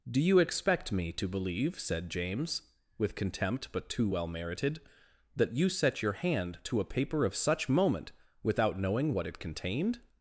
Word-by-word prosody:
"Do 130 - +2
you 185 +5 +7
expect 175 -2 +2
me 90 -4 -1
to 95 - -3
believe," 95 - -2
said 85 +1 -3
James, 95 - -2 0.3
with - - 0
contempt - - -2
but - - -5
too 115 -4 0
well 85 -4 -1
merited, 85 - -3 0.6
"that - - +2
you 175 +9 +3
set 135 -10 +2
your 105 -1 +2
hand 95 - -1
to 115 -5 0
a - - -5
paper 145 +3 +1
of - - 0
such 155 +1 +2
moment 180 +9 +3 0.3
without 95 - +2
knowing 115 +10 +1
what 80 - -1
it 85 - -9
contained?" 135 - -2
120 Hz, 175 wpm, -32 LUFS, -, 0.6 s, you